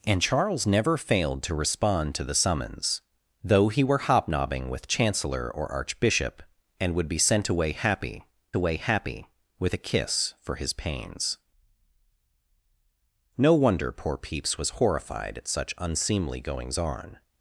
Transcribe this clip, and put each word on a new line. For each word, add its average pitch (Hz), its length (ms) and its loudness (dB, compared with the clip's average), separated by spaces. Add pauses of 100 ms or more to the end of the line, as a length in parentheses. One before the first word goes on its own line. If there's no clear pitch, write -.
And 98 160 4
Charles 160 440 0
never 107 320 4
failed 73 460 0
to 85 120 -2
respond 78 600 0
to - 80 -4
the 67 120 -4
summons, - 640 0 (420)
though 101 260 6
he 135 140 2
were 135 160 2
hobnobbing 69 720 0
with 64 180 -8
chancellor 67 640 0
or 76 220 -6
archbishop, - 720 0 (380)
and 90 160 0
would 85 120 0
be 80 120 -2
sent 107 300 2
away 82 220 2
happy 76 540 -2 (300)
away 85 220 2
happy, 98 520 -2 (300)
with 92 160 0
a - 100 -8
kiss - 560 -2
for - 160 -6
his 67 180 -6
pains. - 640 -6 (2000)
No 147 180 6
wonder 104 380 4
poor 69 260 -4
Pepys - 400 -6
was - 200 -4
horrified 57 600 0
at - 100 -12
such - 300 -4
unseemly 82 600 -2
goings 65 380 -6
on. 82 400 -4 (220)